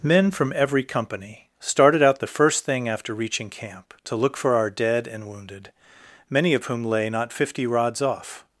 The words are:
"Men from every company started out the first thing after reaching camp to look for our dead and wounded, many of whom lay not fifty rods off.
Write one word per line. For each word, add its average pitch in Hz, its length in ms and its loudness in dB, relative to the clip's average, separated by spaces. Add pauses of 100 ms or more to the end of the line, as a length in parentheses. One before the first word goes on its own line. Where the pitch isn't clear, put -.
"Men 185 280 4
from 139 240 -2
every 139 280 2
company 107 640 -8 (120)
started 147 420 6
out 139 180 6
the - 80 -4
first - 380 0
thing 127 240 -4
after 110 240 -6
reaching 107 380 -6
camp 95 420 -16 (120)
to - 100 -4
look 127 200 0
for 127 200 2
our 110 140 2
dead 117 380 0
and 110 200 -12
wounded, 98 420 -16 (580)
many 151 280 2
of 120 100 -2
whom 117 180 -4
lay 110 240 0
not 113 240 -4
fifty 139 360 -4
rods 117 340 0
off. - 420 -6 (160)